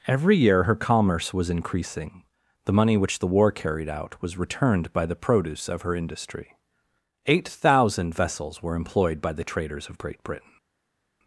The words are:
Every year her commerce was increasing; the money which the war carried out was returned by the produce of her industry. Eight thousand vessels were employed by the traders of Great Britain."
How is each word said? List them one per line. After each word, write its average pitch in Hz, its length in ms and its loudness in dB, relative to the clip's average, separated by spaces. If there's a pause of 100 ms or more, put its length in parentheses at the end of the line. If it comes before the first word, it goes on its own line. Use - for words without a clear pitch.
Every 151 280 4
year 127 280 6
her 113 120 4
commerce 101 560 2
was 90 200 -2
increasing; 85 720 -6 (420)
the 101 80 0
money 110 240 4
which 95 220 0
the 92 80 -2
war 101 240 4
carried 78 360 -6
out 76 320 -10
was 87 180 -8
returned 90 560 -2
by 85 120 0
the 85 100 -6
produce 85 540 -2
of 90 140 -8
her 87 120 -4
industry. - 600 -10 (720)
Eight 165 200 0
thousand 107 680 2
vessels - 480 -4
were 82 100 -4
employed 82 480 0
by 82 120 -4
the 73 100 -8
traders - 460 -8
of 85 100 -18
Great - 240 -12
Britain." - 280 -12 (760)